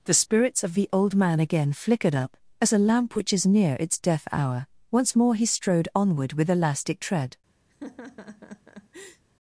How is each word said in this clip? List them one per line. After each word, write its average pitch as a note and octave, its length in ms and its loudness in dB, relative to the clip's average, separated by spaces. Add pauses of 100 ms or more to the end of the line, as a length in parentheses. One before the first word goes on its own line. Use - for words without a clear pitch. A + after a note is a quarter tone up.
The F3+ 100 2
spirits - 480 0
of F3+ 100 -6
the G3 180 0
old G3 220 2
man F3+ 260 2
again D#3 340 0
flickered G#3 420 0
up, C3 200 -4 (240)
as - 140 2
a G#3+ 60 4
lamp A3+ 360 2
which G3+ 160 -4
is F#3+ 140 0
near F#3+ 340 4
its - 200 -4
death E3 320 -2
hour. C3 340 -2 (240)
Once B3 260 0
more A#3+ 200 4
he A3 100 0
strode E3+ 480 0
onward D#3+ 400 0
with D#3 160 0
elastic E3 540 -2
tread. C#3 360 -4 (2250)